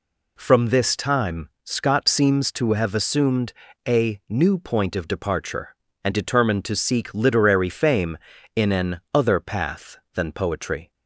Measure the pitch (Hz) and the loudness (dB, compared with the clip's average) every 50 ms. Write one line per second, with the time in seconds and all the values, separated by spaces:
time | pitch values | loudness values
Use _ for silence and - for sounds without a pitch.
0 | _ _ _ _ _ _ _ - - - 135 120 120 113 113 127 120 - - - | _ _ _ _ _ _ _ -20 4 4 4 4 6 2 2 2 2 0 -4 -4
1 | - 143 143 135 113 90 82 82 78 - _ _ _ - - - - 143 139 139 | -2 -2 -2 0 0 -2 -4 -6 -10 -12 _ _ _ -10 -10 -4 0 0 0 0
2 | _ - - - 143 139 139 139 131 - - - 127 113 107 104 113 104 95 107 | _ -2 0 2 2 2 2 2 -2 -4 -4 -2 0 0 2 0 0 -2 -2 -4
3 | - - - 147 143 135 127 127 123 117 _ - - - - _ _ - 120 117 | -4 -2 0 0 2 2 0 0 -2 -4 _ -18 -20 -20 -20 _ _ 0 2 2
4 | 117 113 104 101 _ _ - 131 165 196 196 175 _ - 120 110 98 90 - 98 | 2 0 -4 -6 _ _ 0 2 2 2 2 0 _ -2 0 0 0 0 -2 -4
5 | 82 - 98 87 - 101 95 82 - - - - - - _ _ _ _ _ _ | -4 -4 -8 -6 -2 -2 -2 -2 -4 -6 -10 -10 -10 -10 _ _ _ _ _ _
6 | - 98 95 107 - - - 123 117 113 104 98 - - 107 - - - 127 120 | -4 -2 -2 -2 -4 0 2 2 2 2 0 -2 -2 -4 -6 -6 -2 -2 -2 -2
7 | - - - 104 113 131 113 117 104 104 98 95 92 90 - - - 156 139 104 | -4 -4 -6 0 0 2 4 4 4 4 4 4 2 -2 -2 0 0 2 2 2
8 | 87 82 80 - _ - - - - _ _ 113 110 101 98 92 90 90 87 87 | 0 -2 -6 -10 _ -20 -20 -20 -20 _ _ 0 2 2 2 0 0 -2 -4 -6
9 | _ _ - 147 127 107 98 85 - - 104 98 82 73 80 80 - - - - | _ _ 0 0 2 2 0 0 -2 -4 -6 -4 -4 -6 -8 -12 -18 -20 -20 -20
10 | _ _ _ - 85 78 - - 98 87 80 - - - 80 73 85 _ _ _ | _ _ _ -4 -4 -4 -4 -4 -4 -4 -4 -6 -6 -8 -8 -8 -8 _ _ _
11 | _ | _